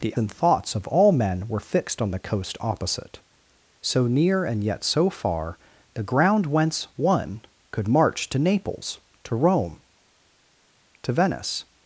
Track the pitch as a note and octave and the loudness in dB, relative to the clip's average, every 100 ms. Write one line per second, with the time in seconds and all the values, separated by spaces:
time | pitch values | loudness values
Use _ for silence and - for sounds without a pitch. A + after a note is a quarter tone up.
0 | A2+ A#2+ G#2 - E3+ D#3 - A2 F#2+ D#3 | -2 0 -2 0 2 2 0 -4 0 4
1 | G#3 D3+ G2+ F2+ G#2+ G#2+ - F3+ - - | 6 6 2 -2 -2 -6 0 -2 -2 -4
2 | G#2+ F#2 - G#2 F#2 - A2+ G2+ F#2+ - | -4 -4 -2 -4 -4 -6 -4 -4 -4 -6
3 | - - _ _ _ _ _ _ - B2+ | -10 -20 _ _ _ _ _ _ -2 0
4 | B2 B2+ F3 F#3+ F3+ A2 G#2 - - D3 | 2 2 2 2 0 -2 -2 -2 -2 0
5 | F#3 - G2 E2 D#2+ - - _ _ - | 0 0 -2 -2 -4 -10 -18 _ _ -8
6 | G#2 B2+ F3+ G#3+ D#3 D#3 D#3+ - - - | 0 2 4 2 2 2 2 -2 -6 -2
7 | E3 F3 - G#2+ - _ _ - G#2 C#3+ | 0 2 -2 -10 -14 _ _ -4 2 4
8 | D3 - - C3 E3 G3+ - - - - | 4 0 -4 0 2 0 -2 -8 -10 -10
9 | _ _ - A2+ E3 F3+ F2 D#2 _ _ | _ _ -6 2 2 2 -2 -8 _ _
10 | _ _ _ _ _ _ _ _ _ _ | _ _ _ _ _ _ _ _ _ _
11 | - B2 F#3+ C#2 - - - _ | -4 0 0 -2 -6 -8 -10 _